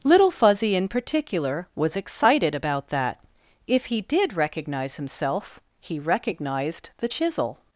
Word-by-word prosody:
Little 365 +6 +8
Fuzzy 210 - +4
in 185 +1 +1
particular 190 - -2
was 155 +3 0
excited 195 - +3
about 140 -1 -3
that; 135 -3 -1 0.5
if 255 +1 +2
he 230 -2 -2
did 350 - +1
recognize 145 -3 -3
himself, 145 +6 -5 0.2
he 160 -3 -7
recognized 150 - -2
the 235 - -2
chisel. 325 +7 -2
180 Hz, 130 wpm, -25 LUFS, 145-240 Hz, 0.5 s, Little